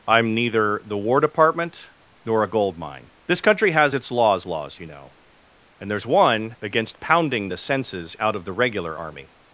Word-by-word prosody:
I'm 115 0 +4
neither 110 -2 +1
the 105 -1 -6
War 115 +7 +2
Department 160 +2 +1 0.4
nor 110 -1 +1
a 105 - -3
gold 100 -5 -1
mine. 75 -5 -14 0.2
This 180 +1 +1
country 215 -1 +4
has 150 -3 +4
its 135 0 -4
laws 110 -6 +2
laws, 85 - -8
you 85 - -15
know, 70 -4 -20 0.7
and 100 +2 -10
there's 105 -2 -4
one 110 +2 +3
against 110 +2 -3
pounding 150 - +1
the 90 - -7
senses 95 - -5
out 110 -1 0
of 90 - -11
the 95 - -9
regular 100 -9 -2
army. 75 -4 -14
110 Hz, 180 wpm, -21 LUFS, 95-135 Hz, 0.7 s, I'm